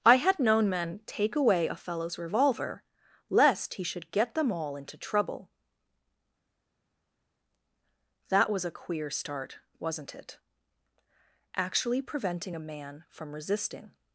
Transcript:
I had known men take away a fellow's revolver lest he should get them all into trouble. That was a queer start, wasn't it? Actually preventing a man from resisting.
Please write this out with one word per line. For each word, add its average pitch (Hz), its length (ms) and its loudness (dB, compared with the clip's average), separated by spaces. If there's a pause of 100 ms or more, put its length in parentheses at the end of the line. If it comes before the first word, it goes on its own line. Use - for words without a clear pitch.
I 240 100 12
had 311 240 2
known 220 300 4
men 180 360 -2
take 220 300 -2
away 202 320 4
a - 80 -2
fellow's 165 420 -6
revolver 180 680 0 (480)
lest 247 440 4
he 185 80 -6
should - 280 -8
get 233 240 0
them 294 160 2
all 156 240 -2
into 139 220 -12
trouble. - 520 -2 (2750)
That 196 220 2
was 190 120 -2
a 175 80 -4
queer 156 380 -6
start, 139 480 -8 (220)
wasn't 156 340 -6
it? - 240 -16 (1160)
Actually 240 480 -2
preventing 180 520 -4
a 160 60 -8
man 151 480 -10
from 147 260 -12
resisting. 170 580 -6 (240)